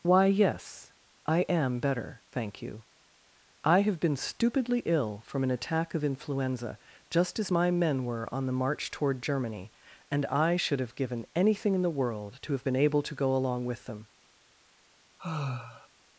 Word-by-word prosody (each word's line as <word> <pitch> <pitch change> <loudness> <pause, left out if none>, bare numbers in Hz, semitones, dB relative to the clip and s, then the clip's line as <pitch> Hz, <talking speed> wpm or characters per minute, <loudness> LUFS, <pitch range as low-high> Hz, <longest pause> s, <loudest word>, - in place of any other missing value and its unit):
"Why, 185 +2 +7
yes, 195 0 +1 0.3
I 160 +3 +4
am 145 -9 +1
better, 135 -2 -3
thank 110 -5 -5
you. 110 +1 -10 0.8
I 175 +5 +7
have 200 -4 +1
been 155 -3 +2
stupidly 245 - +1
ill 125 -12 +1
from 135 -1 -2
an 130 - +1
attack 160 +6 -1
of 155 -2 -1
influenza 130 -4 -3 0.3
just 175 +1 +2
as 210 -4 -1
my 175 0 +3
men 160 -7 +2
were 115 -2 -4
on 135 0 -2
the 130 - -1
march 130 +3 -1
toward 135 -4 -1
Germany 115 -8 -3 0.4
and 145 -1 +1
I 160 +6 +3
should 145 -6 +1
have 120 -3 -5
given 125 -4 -3
anything 205 +2 +3
in 185 - +2
the 175 - +3
world 120 -6 -3
to 150 - -4
have 135 - -2
been 130 -2 0
able 145 +2 +4
to 150 - -6
go 135 -1 +1
along 125 -2 0
with 120 -1 -5
them. 110 -2 -11
140 Hz, 165 wpm, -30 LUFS, 125-170 Hz, 0.8 s, Why